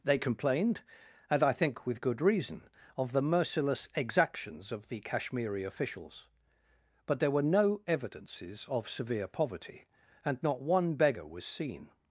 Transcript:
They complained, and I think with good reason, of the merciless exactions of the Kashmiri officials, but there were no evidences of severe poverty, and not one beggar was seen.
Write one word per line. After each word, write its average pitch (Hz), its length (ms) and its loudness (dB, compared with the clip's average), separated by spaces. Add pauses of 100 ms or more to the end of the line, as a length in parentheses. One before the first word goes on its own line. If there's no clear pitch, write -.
They 143 140 4
complained, 143 640 0 (480)
and 147 140 4
I 147 100 4
think 147 320 -2
with 120 160 -2
good 127 200 0
reason, 175 480 0 (280)
of 131 140 -2
the 135 100 4
merciless 151 760 0
exactions 117 760 0
of 107 160 -8
the 113 140 -8
Kashmiri 110 640 -2
officials, - 680 -8 (760)
but 139 140 0
there 147 120 4
were 143 120 4
no 202 420 4
evidences 104 840 -6
of 123 220 -2
severe 113 380 -2
poverty, - 580 -6 (400)
and 139 160 -2
not 147 200 0
one 170 340 2
beggar 131 300 2
was 82 200 -10
seen. 120 460 -8 (180)